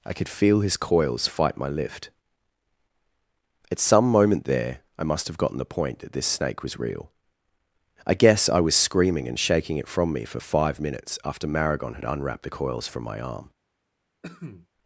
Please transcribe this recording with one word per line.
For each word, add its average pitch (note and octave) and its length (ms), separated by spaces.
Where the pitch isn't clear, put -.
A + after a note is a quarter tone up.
I - 80
could - 160
feel G#2 320
his G2+ 160
coils D2+ 500
fight - 300
my C2+ 100
lift. D2 420
At - 80
some A2+ 260
moment G#2 400
there B1+ 340
I - 60
must D#2 240
have D#2+ 100
gotten - 200
the C2 80
point D2 340
that - 140
this C2 140
snake - 360
was - 160
real. G1+ 320
I F#2+ 100
guess G#2+ 340
I E2+ 100
was D#2+ 160
screaming F2+ 520
and A#1+ 100
shaking D#2+ 400
it C#2 100
from E2+ 240
me B1 140
for A#1+ 140
five D2+ 420
minutes D2 460
after D2 220
Maragon D2+ 480
had C#2 100
unwrapped C#2 380
the C2+ 60
coils B1+ 380
from A#1+ 160
my G#1+ 160
arm. A#1+ 300